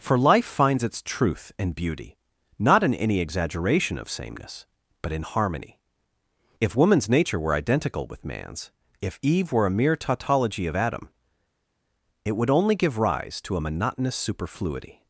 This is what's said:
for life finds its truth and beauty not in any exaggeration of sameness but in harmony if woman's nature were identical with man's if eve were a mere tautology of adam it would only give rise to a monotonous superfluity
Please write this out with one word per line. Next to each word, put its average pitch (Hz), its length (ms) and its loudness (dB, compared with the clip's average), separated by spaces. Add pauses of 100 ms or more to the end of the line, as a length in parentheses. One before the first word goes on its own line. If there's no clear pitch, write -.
for 131 160 0
life 160 280 6
finds 135 380 2
its - 200 -6
truth - 560 -2
and 90 160 -2
beauty 76 420 -6 (400)
not 160 240 4
in 139 140 2
any 101 240 0
exaggeration 87 800 -2
of 53 100 -12
sameness - 560 -12 (380)
but 80 80 -4
in 78 100 -4
harmony 85 580 -4 (840)
if 107 120 2
woman's 156 360 4
nature 123 280 2
were 78 160 0
identical 76 540 -2
with - 160 -16
man's 50 480 -10 (300)
if 98 200 -6
eve 165 300 2
were 110 160 4
a - 20 2
mere 131 280 2
tautology 127 680 0
of 78 100 -4
adam 110 320 -4 (1160)
it 107 120 -2
would 120 140 0
only 196 260 4
give 143 220 0
rise 92 440 -2
to 95 140 -2
a 82 40 0
monotonous 95 560 -2
superfluity - 960 -6